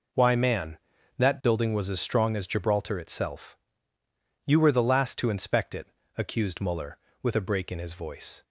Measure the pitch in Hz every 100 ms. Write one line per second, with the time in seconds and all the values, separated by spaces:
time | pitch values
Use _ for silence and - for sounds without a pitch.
0 | _ - 123 123 127 104 80 80 _ _
1 | _ - 127 135 123 113 113 107 95 95
2 | - 120 113 107 95 107 101 104 - 95
3 | 82 - 87 73 - _ _ _ _ _
4 | _ _ _ _ - 156 156 123 117 131
5 | 135 - 120 101 - 117 - 85 - _
6 | _ - 107 117 101 - 95 85 73 -
7 | _ _ 123 113 95 98 92 85 87 82
8 | 80 71 - - _